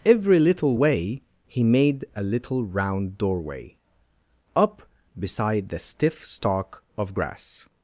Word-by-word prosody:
Every 200 -5 +7
little 155 -7 +3
way 135 - +2 0.2
he 125 - -3
made 135 +4 +4
a 105 - -5
little 120 +5 -2
round 95 0 -3
doorway 90 -6 -4 0.8
up - - +3 0.4
beside 105 -2 -2
the - - -6
stiff 155 0 -1
stalk 95 -1 -3
of 100 -2 -5
grass. - - -4
115 Hz, 125 wpm, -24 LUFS, 95-145 Hz, 0.8 s, Every